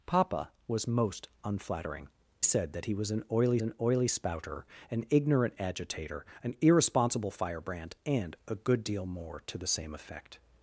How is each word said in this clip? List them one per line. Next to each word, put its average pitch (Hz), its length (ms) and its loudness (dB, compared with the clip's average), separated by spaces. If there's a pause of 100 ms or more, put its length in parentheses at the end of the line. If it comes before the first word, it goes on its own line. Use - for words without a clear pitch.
Papa 90 460 2 (160)
was 113 200 -2
most 117 400 2 (160)
unflattering. 82 640 -4 (320)
Said 85 300 2
that 85 140 -6
he 110 80 0
was 101 180 -2
an 110 180 -2
oily 120 320 4
an 110 180 -2
oily 123 300 2
spouter, 82 580 -4 (240)
an 113 200 -2
ignorant 143 500 4
agitator, 87 640 -6 (160)
an 120 180 -4
irresponsible 123 680 4
firebrand, 85 680 -6 (100)
and 113 300 -2 (120)
a 110 80 -4
good 117 280 2
deal 101 220 -4
more 82 400 -8
to - 120 -10
the 85 100 -6
same 78 260 -4
effect. - 460 -14 (220)